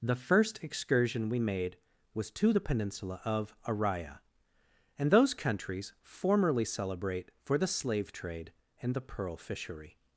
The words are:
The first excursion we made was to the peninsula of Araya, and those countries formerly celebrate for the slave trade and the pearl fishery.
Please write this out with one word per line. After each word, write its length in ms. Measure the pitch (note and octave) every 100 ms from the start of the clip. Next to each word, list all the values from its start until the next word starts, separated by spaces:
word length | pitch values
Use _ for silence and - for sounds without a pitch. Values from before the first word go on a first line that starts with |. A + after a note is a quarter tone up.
The 120 | A#2
first 480 | B2 - F#3 A3 -
excursion 640 | D#3 - - B2+ A#2+ A#2 A2
we 100 | A#2+
made 380 | A2 F#2+ F2+ - _ _ _
was 160 | G#2+ G#2+
to 220 | - G#3+
the 100 | G#3
peninsula 580 | - A#2+ G#2 - F#2+ F#2 A2+
of 280 | A2 G#2+ _ -
Araya, 520 | G#2+ G#2+ F2+ D2+ - _ _ _ _ _ _ _ -
and 140 | C#3+
those 220 | G3+ C4+
countries 580 | - C#3 G#2 - F#2 - _
formerly 640 | - - F#3 G#3 F3+ B2
celebrate 680 | A2 - F#2+ F2+ F#2+ F2+ - _
for 140 | - D3
the 100 | F3+
slave 440 | - C3 G#2+ G2
trade 420 | - F2 E2 D#2+ _ _ _
and 140 | A#2+
the 80 | B2+
pearl 360 | B2 - F#2+ D#2+
fishery. 600 | - G2+ - D#2+ D#2+ _ _